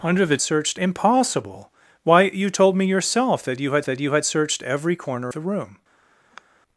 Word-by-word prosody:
"Under 180 +4 +2
the 145 -5 0
searched? 155 -1 0
Impossible! 185 - -1 0.3
Why, 175 +4 +6
you 195 +1 -3
told 190 +1 +4
me 190 - +1
yourself 190 +7 0
that 130 -1 -5
you 140 0 -4
had 150 0 0
that 130 -1 -4
you 145 0 -3
had 150 0 +2
searched 155 0 -1
every 155 +7 -2
corner 125 -6 -8
the 155 - -10
room? 165 - -7
165 Hz, 175 wpm, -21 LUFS, 140-190 Hz, 0.3 s, Why